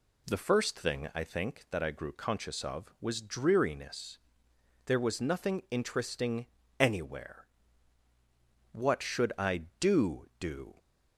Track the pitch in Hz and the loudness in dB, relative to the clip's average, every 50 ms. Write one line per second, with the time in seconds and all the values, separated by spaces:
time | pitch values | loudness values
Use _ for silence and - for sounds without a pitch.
0 | _ _ _ _ _ - 104 - - - 190 214 208 - - - - 85 71 67 | _ _ _ _ _ -4 -4 -2 4 4 4 4 4 0 -6 0 0 0 0 0
1 | 71 - - 82 80 - - 85 90 123 - - - _ - 87 80 78 78 - | -6 -6 -4 -4 -6 -4 -4 -4 -4 -4 -6 -10 -10 _ -2 -2 0 -2 -2 -4
2 | 80 73 - - - - - - - - 76 - - 71 65 80 101 - _ _ | -8 -8 -8 -6 -4 -2 -2 -2 -4 -8 -6 -6 -6 -6 -6 -8 -10 -12 _ _
3 | 101 113 117 113 110 101 - 120 127 165 196 190 131 82 76 69 69 65 - - | -4 -4 -4 -4 -8 -8 -6 0 2 4 4 4 4 2 -2 -8 -12 -12 -12 -12
4 | - - - _ _ _ _ _ _ _ _ _ _ _ _ _ _ - 131 123 | -12 -14 -16 _ _ _ _ _ _ _ _ _ _ _ _ _ _ 0 2 2
5 | 123 117 107 - 117 139 175 180 - 202 190 190 - _ 127 123 120 - - 131 | 2 0 0 0 0 0 0 0 0 -2 -2 -2 -4 _ -4 -2 -2 0 -2 -2
6 | 117 - - - 123 120 117 117 123 _ _ _ _ _ _ _ 135 123 107 92 | -2 -2 -4 -2 -2 -2 -2 -4 -6 _ _ _ _ _ _ _ 4 4 4 -2
7 | 78 65 67 65 - - - - - _ _ _ _ _ _ _ _ _ _ _ | -6 -6 -10 -10 -10 -12 -16 -18 -20 _ _ _ _ _ _ _ _ _ _ _
8 | _ _ _ _ _ _ _ _ _ _ _ _ _ _ - 110 120 139 127 - | _ _ _ _ _ _ _ _ _ _ _ _ _ _ -10 0 2 2 2 2
9 | - - - - 123 107 - - 98 95 92 87 80 - _ _ - 190 208 160 | -2 -4 2 2 2 2 2 0 2 2 2 0 -2 -10 _ _ 4 6 6 6
10 | 110 85 73 62 - _ _ _ - 82 71 67 64 52 - - _ _ _ _ | 6 4 0 -6 -12 _ _ _ -6 -6 -6 -6 -10 -14 -18 -20 _ _ _ _
11 | _ _ _ | _ _ _